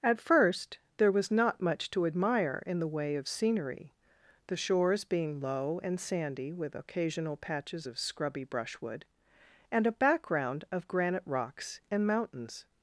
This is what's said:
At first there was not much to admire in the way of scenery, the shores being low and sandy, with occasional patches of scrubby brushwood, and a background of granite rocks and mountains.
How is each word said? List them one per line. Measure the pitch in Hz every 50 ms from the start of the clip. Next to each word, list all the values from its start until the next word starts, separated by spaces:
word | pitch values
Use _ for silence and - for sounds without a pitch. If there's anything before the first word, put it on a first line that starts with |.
| -
At | 240 233 226
first | - - 330 311 233 175 190 - - _ - - _ _ _
there | - 214 202
was | 190 202 196 -
not | 214 220 233 226 - -
much | 185 - - - - -
to | - 196 170
admire | 165 156 175 185 220 247 226 180 143 131 - -
in | - 180 175
the | 165
way | 156 156 151 147 147 147
of | 143 135
scenery, | - - - 220 220 226 208 151 131 - - - 143 _ _ _ _ _ _ _ - _ _ _
the | - 185
shores | 170 - - 190 180 180 180 196 208 -
being | _ 185 170 165 151 147 143
low | 139 131 135 135 135 143 165 180 -
and | 180 180 180
sandy, | - - 190 170 160 143 135 131 131 143
with | 170 180 160 143 -
occasional | - - - - 180 170 160 151 170 160 156 147
patches | - - - 156 143 143 - - 165 156
of | 131 117 -
scrubby | - - - - 156 147 143 143 131
brushwood, | - - 120 117 - - - - 117 110 151 - _ _ _ _ _ _ _ - - - _ _ _
and | - 226 220
a | 233
background | 220 _ 262 277 320 320 - - 170 147 135 123 135 151 - _
of | - 180 -
granite | - - 180 175 180 180 180 -
rocks | - 139 131 117 123 - - - - - - _ _
and | 208 202 208
mountains. | 208 214 226 233 - - 127 117 113 - - - _ _ _